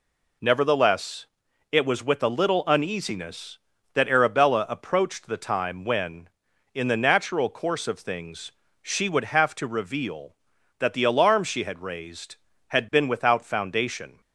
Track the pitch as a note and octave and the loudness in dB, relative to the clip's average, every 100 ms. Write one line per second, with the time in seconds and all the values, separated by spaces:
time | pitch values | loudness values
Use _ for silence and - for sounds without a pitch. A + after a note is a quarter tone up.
0 | _ _ _ _ A#2+ B2 C#3+ C#3+ A#2 F#2+ | _ _ _ _ 2 4 4 6 6 4
1 | - - - _ _ _ _ D#3 C3 A#2 | -2 -14 -18 _ _ _ _ 0 2 -2
2 | A#2 C#3+ A#2 A#2+ G3 F#3 D#3+ D3 C#3+ G#3 | 0 0 0 0 2 2 2 0 0 -6
3 | - G2+ E2+ - - - _ _ _ C#3 | -6 -8 -10 -12 -16 -20 _ _ _ -2
4 | C3+ C3 A#2+ A2+ C#3+ A#2 G#2+ A#2+ - F#3 | 2 4 4 4 4 4 -2 -8 -2 0
5 | F#3 - - A2 - G2+ F2+ F2+ G2 A2+ | 0 -6 -8 -8 -2 -2 -2 -6 -2 -2
6 | F2 E2 F2 _ _ _ _ C3 B2+ A2+ | -2 -10 -20 _ _ _ _ -4 -2 2
7 | C3 F#3+ - F3 B2 - E3+ E3 - G#2 | 4 2 0 -2 -2 -2 -6 -4 -6 -8
8 | - F2 E2 E2 - _ _ _ - - | -8 -8 -10 -16 -18 _ _ _ -8 -4
9 | G3 D3+ A2+ D3 D#3 - C3 A2+ F2+ C#3+ | 0 0 2 2 2 -2 -6 -4 -4 -6
10 | A#2 D#2 C#2 _ _ _ _ _ B2 B2+ | -6 -8 -14 _ _ _ _ _ -4 2
11 | A#2+ B2 F#3 A3 F#3 B2+ F#2+ F2 F#2 E2+ | 2 4 4 4 0 -4 -6 -8 -8 -10
12 | E2 F2 - - _ _ _ C3+ A2+ D3 | -12 -16 -18 -20 _ _ _ -2 2 0
13 | C#3 A#2+ B2 A#2+ - A2 G2 A2 B2 - | 2 0 2 2 0 -4 -2 -4 -4 -8
14 | C#2+ A#1+ _ | -14 -18 _